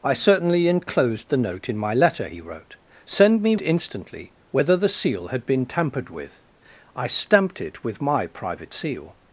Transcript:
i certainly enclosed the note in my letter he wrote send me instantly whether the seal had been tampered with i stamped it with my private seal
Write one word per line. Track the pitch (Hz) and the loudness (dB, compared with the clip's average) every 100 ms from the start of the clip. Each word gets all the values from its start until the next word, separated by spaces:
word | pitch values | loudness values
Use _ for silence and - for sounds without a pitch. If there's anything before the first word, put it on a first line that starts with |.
i | 139 | 0
certainly | 139 214 190 170 175 170 | 2 4 4 4 2 4
enclosed | 180 - - 127 110 - | 2 0 0 2 0 -2
the | 135 | 0
note | 107 90 - | 0 -4 -6
in | 107 | -4
my | 104 | 0
letter | 117 165 - 92 | 4 2 2 -10
he | 82 | -10
wrote | 82 80 - - _ - | -14 -16 -16 -20 _ -20
send | - - 202 226 | -12 4 6 6
me | 220 220 | 2 0
instantly | - 170 - 104 87 82 - _ _ | 2 0 -2 -10 -10 -14 -16 _ _
whether | 135 147 180 | 0 2 2
the | 190 | 2
seal | - 165 98 87 | 0 -2 -2 -4
had | 127 | -6
been | - 131 127 | 0 -2 0
tampered | - 160 110 82 | -2 -2 -4 -8
with | 82 71 - _ _ _ - _ | -12 -12 -16 _ _ _ -20 _
i | - 127 | -8 -6
stamped | - - 202 190 - | -6 2 2 2 -4
it | 80 - | -10 -6
with | 117 104 | -8 -4
my | 143 143 87 | -2 0 -2
private | - 92 85 78 | -6 -8 -8 -10
seal | - 160 95 78 - _ | -8 -6 -8 -10 -20 _